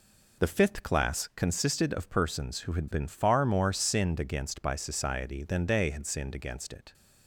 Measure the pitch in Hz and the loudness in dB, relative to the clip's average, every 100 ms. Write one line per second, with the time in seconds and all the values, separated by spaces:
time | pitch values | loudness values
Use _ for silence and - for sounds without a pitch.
0 | _ _ _ _ - - 202 - - 80 | _ _ _ _ 0 4 4 2 2 2
1 | 62 - - - 90 - 143 - 160 - | 4 0 -6 0 0 2 0 0 0 -2
2 | - 95 82 - 65 - - 87 73 78 | -2 0 0 -2 -6 -6 -4 -2 -2 -4
3 | 69 - 104 127 135 95 95 95 - 110 | -4 0 4 4 4 4 2 2 0 2
4 | 92 80 71 73 69 - 69 67 - - | 2 0 -2 -4 -4 -4 -4 -4 -6 -4
5 | 71 64 64 67 76 90 87 110 85 71 | -2 -2 -4 -8 -2 0 2 2 2 -2
6 | 71 78 67 71 71 62 - - - - | -6 -4 -4 -6 -8 -8 -10 -14 -16 -20
7 | _ _ | _ _